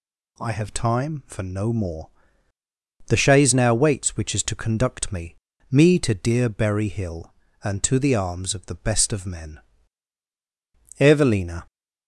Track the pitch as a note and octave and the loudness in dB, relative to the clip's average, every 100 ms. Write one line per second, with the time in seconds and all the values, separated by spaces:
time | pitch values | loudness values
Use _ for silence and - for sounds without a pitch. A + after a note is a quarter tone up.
0 | _ _ _ _ G2 G2+ G#2+ - A2+ A#2+ | _ _ _ _ -6 -6 -6 -2 -2 -2
1 | C#3+ D#3 - - F#2 F#2 A2 A#2 F#2+ D#2+ | -2 -8 -10 -10 -8 -4 -2 -2 -2 -6
2 | - _ _ _ _ _ _ _ _ _ | -12 _ _ _ _ _ _ _ _ _
3 | - A2+ - C#3 C#3 B2+ B2 A#2 D3+ - | -2 2 6 6 6 4 2 4 2 0
4 | - - G#2 G2+ - - A2+ A2 B2 - | -4 -4 -4 -4 -4 -6 -4 -2 -2 -4
5 | - F2+ E2+ _ _ _ _ C3 E3+ F3+ | -8 -8 -10 _ _ _ _ 6 6 6
6 | - G2+ A#2 A#2 B2 G2+ G#2+ G#2 G#2+ G#2+ | 0 -2 0 0 0 0 -2 0 -2 -4
7 | F2+ E2 E2+ _ _ _ A2 G2 - C3 | -8 -8 -14 _ _ _ -6 -4 0 0
8 | C#3 A2+ F#2 F2+ F#2 F#2 - F2 - G#2 | 2 0 -2 -6 -8 -8 -10 -8 -4 -2
9 | - G#2+ F#2+ E2+ D#2 D#2 _ _ _ _ | -2 -4 -8 -12 -14 -18 _ _ _ _
10 | _ _ _ _ _ _ _ _ _ - | _ _ _ _ _ _ _ _ _ 2
11 | C#3 D3+ C#3 G2+ F2 E2+ - _ _ _ | 4 6 4 2 -2 -10 -14 _ _ _